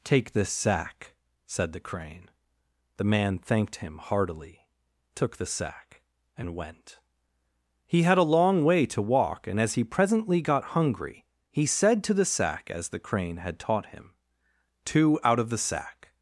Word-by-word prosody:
'Take 130 Hz, -5 st, +2 dB
this 105 Hz, -3 st, -1 dB
sack,' -, -, -2 dB, 0.3 s
said -, -, -4 dB
the -, -, -10 dB
crane. 85 Hz, +5 st, -12 dB, 0.7 s
The 95 Hz, -, -5 dB
man 100 Hz, -2 st, +1 dB
thanked 110 Hz, -1 st, -1 dB
him 75 Hz, -1 st, -12 dB
heartily, 85 Hz, -3 st, -5 dB, 0.5 s
took -, -, -3 dB
the -, -, -5 dB
sack, -, -, -7 dB, 0.4 s
and 85 Hz, -1 st, -9 dB
went. 80 Hz, -2 st, -13 dB, 0.9 s
He 170 Hz, 0 st, +3 dB
had 185 Hz, +2 st, +6 dB
a 165 Hz, -3 st, +4 dB
long 175 Hz, -1 st, +5 dB
way 165 Hz, -3 st, +5 dB
to 105 Hz, -, -4 dB
walk, 125 Hz, +6 st, 0 dB
and 105 Hz, -, -2 dB
as 110 Hz, -1 st, +1 dB
he 120 Hz, -, +1 dB
presently 190 Hz, -, +1 dB
got 150 Hz, +1 st, -1 dB
hungry, 145 Hz, -, -1 dB, 0.2 s
he 150 Hz, 0 st, 0 dB
said 205 Hz, -, +4 dB
to 215 Hz, -, +1 dB
the 195 Hz, -1 st, +3 dB
sack, -, -, -1 dB
as -, -, -7 dB
the -, -, -8 dB
crane 85 Hz, -2 st, -4 dB
had 85 Hz, -2 st, -9 dB
taught 105 Hz, +3 st, -2 dB
him: -, -, -21 dB, 0.7 s
'Two 155 Hz, 0 st, +4 dB
out 120 Hz, 0 st, +4 dB
of 115 Hz, -1 st, -2 dB
the 115 Hz, -, -3 dB
sack! -, -, -5 dB
115 Hz, 165 wpm, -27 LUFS, -, 0.9 s, had